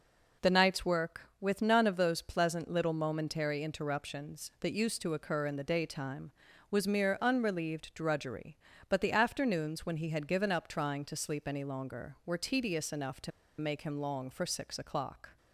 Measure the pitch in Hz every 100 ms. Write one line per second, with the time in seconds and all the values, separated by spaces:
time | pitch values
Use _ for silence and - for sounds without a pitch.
0 | _ _ _ _ 185 185 190 185 180 170
1 | 165 - - _ 196 196 214 226 220 180
2 | 175 165 - - 170 170 - 175 165 160
3 | 156 156 151 160 147 147 156 - 147 143
4 | - 143 151 156 - _ - 190 226 -
5 | 175 151 - 151 147 143 139 170 160 -
6 | 135 143 156 _ - - - 208 196 208
7 | 196 196 240 254 220 180 160 156 - -
8 | 160 147 131 110 - - - - - 196
9 | 196 208 226 - 269 175 151 160 - 160
10 | 160 156 147 185 202 170 - - 147 143
11 | 147 156 - 147 - 143 139 135 131 120
12 | - 139 - 175 - 262 240 160 - 151
13 | 135 - - - _ - 151 147 156 143
14 | 143 139 131 - 175 - - - - 156
15 | 131 - - - _